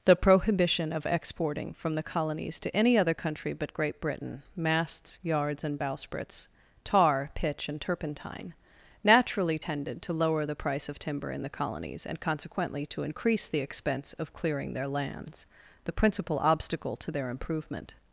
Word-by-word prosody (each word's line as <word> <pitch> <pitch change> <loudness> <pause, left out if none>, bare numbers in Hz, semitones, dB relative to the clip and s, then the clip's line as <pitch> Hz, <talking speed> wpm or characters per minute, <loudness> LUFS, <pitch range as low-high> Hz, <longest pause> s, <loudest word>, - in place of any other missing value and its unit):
The 185 - +11
prohibition 180 -3 +5
of 160 -2 -4
exporting 160 -2 -1
from 165 -2 -3
the 155 - -1
colonies 155 0 -3
to - - -3
any 230 +3 +6
other 175 -5 +5
country 155 -1 -4
but 150 -2 -6
Great 155 -2 -2
Britain, 145 -4 -5
masts, 165 -1 0
yards, 150 -4 -1
and 145 -2 -2
bowsprits, 135 -1 -2 0.4
tar, 150 -8 +5
pitch, 150 -2 -3
and 150 +1 -5
turpentine, 165 0 -6 0.5
naturally 205 -7 +6
tended 155 -2 -5
to 175 - -3
lower 160 -2 +2
the 150 0 -4
price 145 -1 -2
of 145 - -9
timber 145 -2 -4
in - - -6
the - - -5
colonies, - - -5
and - - -7
consequently 145 -1 -3
to - - -4
increase 215 +8 +1
the 155 - 0
expense 140 0 -1
of 160 - -5
clearing 150 -5 -3
their 135 - -3
lands, 140 0 -5 0.4
the - - -5
principal 200 -8 +2
obstacle 160 +2 +2
to - - -7
their 135 -3 -3
improvement. 155 +5 -6
155 Hz, 160 wpm, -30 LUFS, 145-170 Hz, 0.5 s, The